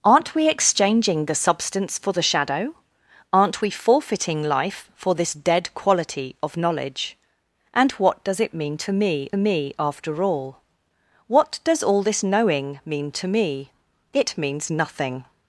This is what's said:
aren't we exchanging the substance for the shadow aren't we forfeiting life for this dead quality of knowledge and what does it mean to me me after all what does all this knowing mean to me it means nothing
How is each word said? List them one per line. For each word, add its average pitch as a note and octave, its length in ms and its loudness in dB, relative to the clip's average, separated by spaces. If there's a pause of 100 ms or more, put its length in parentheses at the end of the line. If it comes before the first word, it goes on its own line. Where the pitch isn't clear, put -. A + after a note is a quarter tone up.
aren't B3+ 300 6
we D#4 160 2
exchanging G#3 760 2
the D3+ 100 -2
substance - 640 -2
for - 120 -2
the F3 120 -2
shadow D#3 500 -2 (580)
aren't G3 300 4
we G#3+ 80 0
forfeiting G3+ 720 0
life D3+ 540 -4
for - 180 -2
this E3 220 -2
dead E3+ 400 0
quality D#3 680 0
of D3+ 160 -6
knowledge D3 600 -4 (540)
and C4 220 2
what - 300 2
does F#3+ 160 -2
it A3 120 0
mean D3+ 280 -4
to - 120 -4
me F#3+ 440 0
me F#3 420 0
after D3+ 440 -4
all C3+ 360 -4 (680)
what C#4+ 380 2
does E4 180 2
all G3+ 200 2
this G#3 200 0
knowing E3 600 0
mean D3 280 -4
to - 140 -6
me E3 440 -2 (420)
it - 240 0
means D3 320 -6
nothing C#3+ 560 -4 (240)